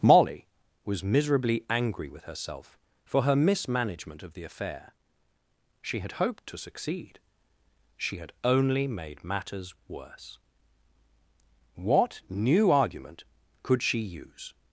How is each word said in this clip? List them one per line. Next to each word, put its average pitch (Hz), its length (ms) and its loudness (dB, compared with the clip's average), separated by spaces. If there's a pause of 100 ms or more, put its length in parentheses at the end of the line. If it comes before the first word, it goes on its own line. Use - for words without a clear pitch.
Molly 110 460 6 (360)
was 98 200 -4
miserably 123 640 0
angry 113 400 -2
with 73 140 -14
herself - 540 -10 (260)
for 135 200 0
her 135 120 4
mismanagement 123 880 0
of 85 100 -14
the 87 100 -12
affair. 80 500 -8 (880)
She - 180 -6
had - 140 -6
hoped 214 340 -4
to - 100 -14
succeed: - 640 -10 (800)
she - 200 -6
had 82 140 -10 (120)
only 131 440 2
made 82 360 -8
matters 95 520 -6 (120)
worse. - 520 -14 (1400)
What 127 540 2
new 139 420 4
argument 80 540 0 (360)
could 127 220 2
she - 160 0
use? 87 540 -10 (200)